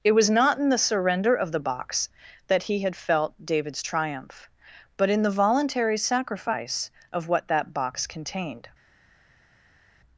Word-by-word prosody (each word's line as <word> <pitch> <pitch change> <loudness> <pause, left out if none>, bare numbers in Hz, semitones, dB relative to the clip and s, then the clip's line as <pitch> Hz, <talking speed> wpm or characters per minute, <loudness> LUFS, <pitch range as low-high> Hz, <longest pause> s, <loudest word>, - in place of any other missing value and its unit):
It 215 - +6
was 220 -1 +6
not 255 +6 +5
in 285 0 +1
the 255 -3 +3
surrender 195 +3 +3
of 180 - -3
the 160 - -1
box 130 -3 -2 0.4
that 185 -2 +3
he 205 -2 -2
had 190 -2 -2
felt 155 -3 0
David's 150 -3 -2
triumph, 155 -5 -5 0.5
but 195 0 +3
in 210 +1 +3
the 205 -2 +1
voluntary 230 +2 +2
sacrifice 215 - -2 0.2
of 175 -2 -5
what 170 0 0
that 155 -3 0
box 125 0 -3
contained. 160 -5 -8
190 Hz, 145 wpm, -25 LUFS, 160-220 Hz, 0.5 s, It